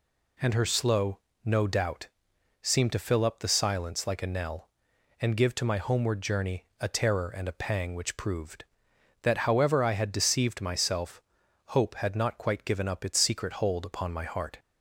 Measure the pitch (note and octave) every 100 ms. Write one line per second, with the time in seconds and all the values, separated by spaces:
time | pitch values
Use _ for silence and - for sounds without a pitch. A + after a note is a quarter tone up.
0 | _ _ _ _ B2+ A2+ A2 - A#2+ A2
1 | G2+ G2 _ _ A2 A2 G#2 G2 F2+ -
2 | - _ _ _ _ _ - - A#2+ A2+
3 | - A#2 A2+ - - - G#2 F#2+ E2+ E2
4 | - G2 F#2+ F#2 E2 E2 - _ _ _
5 | _ _ A#2 A2 B2 - A#2+ G#2 - B2
6 | A#2 G#2 F#2+ G2+ F#2+ F#2 _ _ A2 -
7 | A2+ G2 F2 F#2+ F#2 - - G2+ F2 F2
8 | F2 - G#2+ E2+ D#2 - - _ _ _
9 | _ _ A#2+ A2+ - A#2 D3 D3 A#2 G#2
10 | G#2+ G2+ - - B2 - F#2 F2+ - F2+
11 | F2 - _ _ _ _ - C#3 G#2+ -
12 | G#2 G#2+ A2+ - - G#2 - G2 F#2+ F2+
13 | F#2+ - - A2+ F#2+ - G#2 F2 F2+ -
14 | F2+ E2+ E2 F#2 D#2 - _ _